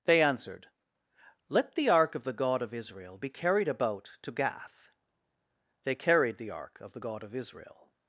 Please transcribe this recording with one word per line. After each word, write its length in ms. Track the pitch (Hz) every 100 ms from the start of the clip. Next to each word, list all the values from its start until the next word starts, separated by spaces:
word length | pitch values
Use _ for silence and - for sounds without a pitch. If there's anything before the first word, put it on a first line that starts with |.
They 160 | - 165
answered, 460 | 147 127 104 92 - _ _ _ _ _ - _ _
Let 260 | 190 -
the 140 | - 180
ark 260 | 165 160
of 80 | 143
the 100 | 131
God 280 | 117 131 127
of 120 | 117
Israel 440 | 117 113 98 90 95
be 120 | 135
carried 380 | - 170 202 175
about 440 | 123 120 98 - -
to 80 | -
Gath. 580 | 123 135 - - _ _ _ _ _ _ _ _ _ _ _
They 120 | -
carried 420 | 127 - 170 123 110
the 120 | 110
ark 300 | 80 69 -
of 120 | 104
the 60 | 117
God 260 | 120 107
of 120 | 107 123
Israel]. 540 | 117 87 - - _ _